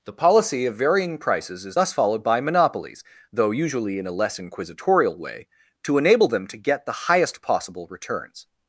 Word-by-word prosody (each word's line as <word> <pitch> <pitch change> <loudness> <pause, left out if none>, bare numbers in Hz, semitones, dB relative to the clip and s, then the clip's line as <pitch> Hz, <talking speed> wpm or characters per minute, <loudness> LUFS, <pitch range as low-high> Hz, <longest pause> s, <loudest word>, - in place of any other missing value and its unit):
The 105 - -14
policy 165 - +3
of 120 -4 -4
varying 165 - +1
prices 90 +1 -3
is 95 -1 -10
thus 185 - +2
followed 110 - 0
by 115 +2 +1
monopolies, 170 +5 0 0.3
though 105 - +1
usually 120 -8 -3
in 95 -1 -6
a 90 - -7
less 105 +1 -3
inquisitorial 190 - 0
way, - - -12 0.4
to 145 -1 0
enable 195 +11 +6
them 95 - -4
to - - -12
get 105 - -2
the - - -7
highest - - +3
possible 90 -2 -4
returns. - - -10
120 Hz, 180 wpm, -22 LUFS, -, 0.4 s, enable